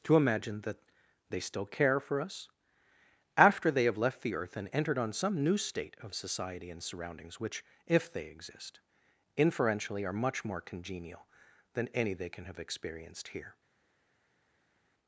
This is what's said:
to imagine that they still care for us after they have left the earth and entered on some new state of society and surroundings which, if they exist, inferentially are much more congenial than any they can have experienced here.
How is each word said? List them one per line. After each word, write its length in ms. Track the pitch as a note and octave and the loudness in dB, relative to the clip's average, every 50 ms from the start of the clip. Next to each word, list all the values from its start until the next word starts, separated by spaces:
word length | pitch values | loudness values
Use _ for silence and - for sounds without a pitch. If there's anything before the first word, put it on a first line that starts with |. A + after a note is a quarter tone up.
| - | 4
to 120 | - D3+ | 6 6
imagine 460 | D#3+ D3 B2+ A2 G#2 G2+ A#2 G#2 G#2+ | 6 6 4 0 0 -4 -6 -8 -6
that 160 | G#2 A2 G2+ _ _ _ _ _ _ _ _ _ _ _ | -6 -8 -8 _ _ _ _ _ _ _ _ _ _ _
they 100 | G#2+ F#2 | -6 -6
still 260 | - - - G#2 G2+ | -6 -4 -6 -6 -6
care 340 | - - - D3 C3 C3+ C#3 | -6 0 2 4 4 4 2
for 220 | - - C#3+ C#3 | -2 -2 -2 -2
us 280 | D#3 G3 - - - - _ _ _ _ _ _ _ _ _ _ _ _ _ _ _ _ _ | -2 -6 -8 -14 -14 -16 _ _ _ _ _ _ _ _ _ _ _ _ _ _ _ _ _
after 340 | - E3 G3+ F#3+ - - E3 | 10 10 10 10 6 0 2
they 140 | C3+ C3 A#2+ | 4 6 4
have 120 | A#2+ G2+ | 4 4
left 240 | G#2+ A2+ B2+ - - | 4 2 2 2 0
the 140 | - A#2+ F#2+ | -4 -2 -2
earth 220 | D#2 F2+ F2+ - | -2 -4 -6 -6
and 120 | G#2+ G2+ G#2 - | -8 -8 -2 0
entered 240 | C#3 D#3 D#3+ C3+ | 0 0 2 2
on 160 | B2+ A#2+ A2 G#2+ | 0 0 0 -2
some 300 | - - G3+ G#3 D#3 C#3 | -2 0 0 2 4 4
new 140 | D#3 G3 | 4 4
state 380 | G3+ - - - - - - - - | 2 0 -2 -4 -4 -6 -6 -10 -14
of 120 | - G#2 - | -12 -10 -8
society 560 | - - F#2 - - F#2+ F#2 F2+ F2+ F2 F2 | -8 -6 -6 -4 -4 -4 -6 -6 -8 -10 -10
and 140 | E2+ E2+ - | -10 -10 -10
surroundings 560 | - - F2 E2+ F2 E2+ D#2 D#2+ E2+ - - | -10 -8 -6 -8 -8 -8 -10 -14 -16 -8 -6
which, 240 | A2 G#2+ - - - _ _ _ _ | -6 -4 -4 -8 -12 _ _ _ _
if 240 | - B2+ B2+ - - | 2 2 2 2 0
they 140 | - F#2 D#2 | -8 -8 -8
exist, 540 | D#2 D2 D#2+ - - - - - - _ - _ _ _ _ _ _ _ _ _ _ _ | -8 -12 -16 -16 -16 -16 -16 -16 -18 _ -20 _ _ _ _ _ _ _ _ _ _ _
inferentially 680 | - D3 E3+ - - C3 A2+ G#2+ G#2 - - G#2+ G2+ G2+ | 2 4 4 4 4 2 2 2 0 -2 -6 -6 -4 -4
are 100 | F#2 F#2+ | -2 -2
much 300 | G#2+ A#2+ C3 - - - | 0 0 0 -2 -4 -6
more 180 | A2 F#2+ E2+ | -4 -6 -6
congenial 640 | - - - F2 F2 G2+ F#2 F2 E2+ E2 F2 - - _ _ - - - _ _ _ _ _ | -6 -8 -12 -10 -8 -8 -8 -8 -8 -10 -14 -16 -20 _ _ -20 -20 -20 _ _ _ _ _
than 160 | A#2+ A2+ - - | -4 -4 -2 0
any 200 | B2+ A#2 G#2 F#2+ | 0 0 0 0
they 160 | F2 F2+ F2 | -4 -8 -10
can 160 | - - F2 | -10 -12 -12
have 140 | F2 F2 F2 | -12 -10 -10
experienced 680 | E2 - - - - E2 D#2+ D#2+ E2 E2 D#2+ - - - | -8 -10 -8 -8 -6 -8 -8 -8 -12 -14 -14 -14 -14 -10
here. 260 | - F2 D2+ - - _ _ _ _ _ _ _ _ _ _ _ _ _ _ _ _ _ _ _ _ _ _ _ _ _ _ _ _ _ _ | -10 -10 -10 -12 -20 _ _ _ _ _ _ _ _ _ _ _ _ _ _ _ _ _ _ _ _ _ _ _ _ _ _ _ _ _ _